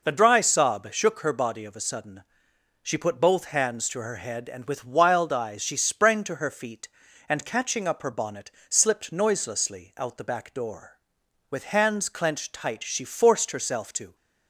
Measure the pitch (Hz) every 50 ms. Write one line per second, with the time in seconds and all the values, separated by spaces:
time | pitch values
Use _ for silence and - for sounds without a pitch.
0 | _ 156 143 135 214 233 247 226 175 - - 170 147 123 107 101 98 104 - -
1 | - 214 214 - - 156 139 117 127 117 110 110 107 104 98 110 - - 135 113
2 | 104 104 95 95 _ _ _ _ _ _ _ _ _ _ _ _ _ - 156 147
3 | - 170 160 123 165 180 190 175 - - 151 147 131 123 117 117 - - - 127
4 | 110 113 120 101 95 123 117 120 123 - 127 127 123 123 143 - - 123 127 156
5 | 170 175 180 175 170 156 143 123 117 107 104 101 - - 147 - - - - _
6 | 208 220 220 214 202 - 170 139 156 135 - - - 117 113 _ - - _ _
7 | _ - - - _ - 151 147 - - - 240 254 - - 233 190 170 147 -
8 | - 135 117 127 110 107 104 101 - - _ - - _ - - - 214 208 -
9 | - - 160 170 208 220 202 - - 117 104 - - - 101 92 90 98 _ -
10 | 131 123 - - 113 - 123 110 - - _ 131 120 110 98 82 - - - _
11 | _ _ _ _ _ _ _ _ _ _ 139 131 - - - 208 214 220 208 208
12 | - - _ - 175 160 151 - - - - - - 139 113 104 - - - -
13 | 131 - - - 233 233 220 - - - - 131 - - 131 113 101 - - -
14 | 107 90 _ _ _ _ _ _ _